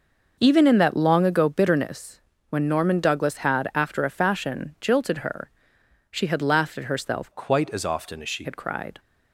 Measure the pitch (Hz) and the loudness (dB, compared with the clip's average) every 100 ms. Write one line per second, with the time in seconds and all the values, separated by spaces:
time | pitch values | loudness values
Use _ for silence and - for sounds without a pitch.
0 | _ _ _ _ 247 302 294 226 170 - | _ _ _ _ 4 6 6 6 4 4
1 | 160 165 185 175 156 147 190 156 127 - | 4 4 4 2 0 2 2 2 0 -10
2 | - - _ _ _ 151 147 156 175 185 | -16 -20 _ _ _ -4 0 0 0 2
3 | 160 147 147 - 147 131 135 151 151 - | 2 2 -2 -2 0 0 -2 -2 -2 -2
4 | 143 - 180 196 143 127 151 - - 262 | -6 0 0 0 -6 -8 -12 -8 0 0
5 | 254 156 139 - - _ _ _ _ _ | 0 -6 -6 -10 -14 _ _ _ _ _
6 | _ - 170 156 143 156 151 - 135 135 | _ -6 -4 -2 2 2 0 -8 -8 -8
7 | - - - - - 135 151 101 90 80 | -6 -8 -8 -16 -2 0 0 -6 -6 -6
8 | - 78 76 - 78 - - - - - | -8 -14 -10 -10 -10 -10 -8 -8 -10 -16
9 | _ _ _ | _ _ _